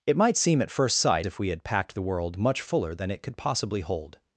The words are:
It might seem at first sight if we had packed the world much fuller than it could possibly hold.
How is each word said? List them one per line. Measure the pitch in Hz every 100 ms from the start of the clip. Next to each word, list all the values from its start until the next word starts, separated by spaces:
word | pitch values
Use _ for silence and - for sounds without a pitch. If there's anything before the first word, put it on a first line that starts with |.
| -
It | 147
might | 226 226
seem | 180 151
at | 107
first | - 131 -
sight | 131 85
if | 95 -
we | 98
had | 82
packed | - 104 -
the | -
world | 92 90 85 90
much | 117 131
fuller | - 165 85
than | 87 92
it | 98
could | - 120
possibly | 147 131 110 101
hold. | 85 87 76 - _